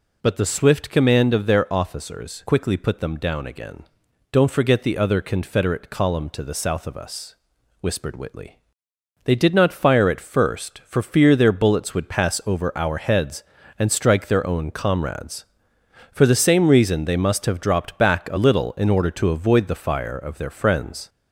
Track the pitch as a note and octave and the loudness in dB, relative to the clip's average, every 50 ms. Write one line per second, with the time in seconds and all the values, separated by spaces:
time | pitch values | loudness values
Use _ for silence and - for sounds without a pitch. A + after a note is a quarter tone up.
0 | _ _ _ _ - A#2+ - - G#2 - - - C#3 C#3 D3+ D3 - - - D3+ | _ _ _ _ -4 -4 -2 0 -4 -4 -2 2 4 2 2 2 -4 -2 0 2
1 | C3+ B2+ B2 B2 B2 B2 A#2 G#2+ G2+ G#2+ G#2+ G2+ - - G2 F#2 F2+ - - - | 4 4 4 4 4 2 0 0 0 2 2 2 2 0 -2 -2 -2 -2 -6 -14
2 | - - F2+ - A#1+ - - - _ - C#3+ C3+ - A#2+ G2 E2+ - A2+ G#2 - | -12 -12 -14 -14 -14 -14 -16 -16 _ -2 -2 0 0 -2 -4 -2 -2 -4 -4 -4
3 | - D#2+ D#2+ D2+ F2 E2+ D#2 D2 C#2 B1 - - A1+ G1+ G1+ G1+ - _ _ _ | -4 -6 -6 -4 -4 -6 -6 -6 -8 -10 -12 -14 -14 -14 -16 -18 -20 _ _ _
4 | _ _ _ _ _ _ - C3 C3+ C#3 - - B2 B2 B2+ A#2 - B2+ - - | _ _ _ _ _ _ 2 2 2 4 2 0 2 2 2 2 0 -4 -2 0
5 | G#2 G2 G#2 F#2+ - - - F#2 F2 - - G#2+ F#2 F2+ E2+ - - _ - - | 0 0 0 -2 0 -2 -4 -4 -4 -2 -2 0 0 0 -2 -4 -8 _ -4 -2
6 | G2+ F#2 F2 D#2+ D2+ D2 - - D#2 D#2+ - - - F2 D#2+ D#2+ - - B1 - | -2 0 0 -2 -6 -8 -10 -10 -10 -10 -10 -6 -4 -4 -6 -4 -8 -12 -12 -12
7 | - - - - - - _ _ _ _ _ _ _ _ _ _ - F2+ - - | -16 -14 -14 -16 -16 -16 _ _ _ _ _ _ _ _ _ _ -6 -6 -6 -6
8 | - D#2 - B1+ C2 - - - - - _ _ _ _ _ _ _ _ _ _ | -10 -12 -12 -12 -14 -14 -14 -16 -18 -18 _ _ _ _ _ _ _ _ _ _
9 | _ _ _ _ _ - B2+ A#2+ - E3+ E3+ F#3+ F#3 E3+ - - - C#3+ C3 A#2+ | _ _ _ _ _ -2 0 2 2 2 4 4 2 2 0 0 2 4 4 4
10 | G#2 F#2 D#2 - - - - C#3 G#2+ C2+ A1+ - - - _ - _ _ - B2+ | 4 2 0 -2 -8 -4 -2 0 0 0 -2 -8 -14 -16 _ -20 _ _ -4 -4
11 | A2+ - - D#3+ D3 D3 D3 B2 B2 A2+ G2 F#2 A2+ G#2+ G#2 - - - - F#2 | -4 0 2 4 6 6 6 6 6 4 4 4 2 2 2 2 -2 -4 -6 -6
12 | D#2+ _ - - F#2+ E2+ - - - G#2+ F#2+ E2+ F2+ F2 - - E2 D#2+ D#2 D#2 | -6 _ -2 -2 0 0 -2 -4 -4 -4 -4 -2 -4 -6 -4 -4 -6 -4 -4 -4
13 | - - A2 G2 D#2 C#2 C#2 - _ _ _ _ - - _ - G#2+ G#2+ - - | -2 0 0 0 0 -4 -10 -16 _ _ _ _ -20 -20 _ -4 -2 -2 -2 0
14 | - B2 G#2 G2 - - G#2 F#2+ - F2+ F2 E2 D#2 D2+ - - - G#2 F#2+ F2+ | 2 2 2 2 2 0 0 0 0 -2 -4 -4 -4 -6 -8 -4 -2 -2 0 0
15 | D#2+ C2 G1+ G1+ - - - - - _ _ _ _ _ _ _ _ _ _ - | -2 -4 -6 -10 -12 -14 -16 -16 -18 _ _ _ _ _ _ _ _ _ _ -20
16 | - _ _ - C#3 B2 B2+ - - F3 E3+ F3+ F3+ D#3 C#3+ B2 A2+ F#2+ F2+ D#2 | -20 _ _ 2 4 4 4 2 2 2 4 4 6 6 6 6 6 4 0 -2
17 | D#2 D#2+ F2 F2 F#2+ G2 G2+ - - A#2 F#2+ F2 - G#2 F#2 F2 - - - _ | -2 -2 0 0 0 0 -2 -2 -2 -4 -4 -2 0 0 0 0 -2 -6 -2 _
18 | A#2 G2+ F2 F2 - - - F#2+ G#2+ C#3 A#2 F2 A#1+ A#1+ - - G#2 G#2 G2+ F#2+ | 2 2 2 0 -4 -6 -4 2 2 2 2 2 -2 -4 -4 -2 0 2 2 2
19 | F2 E2+ - - G#2+ F2+ D#2+ D#2+ F2 A2 A#2 A#2+ G#2 F2+ F2 - - - D2+ C2+ | 0 -2 -2 -2 -2 -2 -2 0 0 2 2 2 2 0 -8 -6 -4 -4 -4 -4
20 | B1 A1+ B1+ C2 - D2 D2+ - D#2 C2+ - - - G#2+ F#2 C#2+ - - - - | -4 -8 -10 -10 -10 -12 -10 -10 -10 -12 -8 -2 0 0 0 0 -4 -8 -14 -16
21 | - _ _ _ _ _ | -18 _ _ _ _ _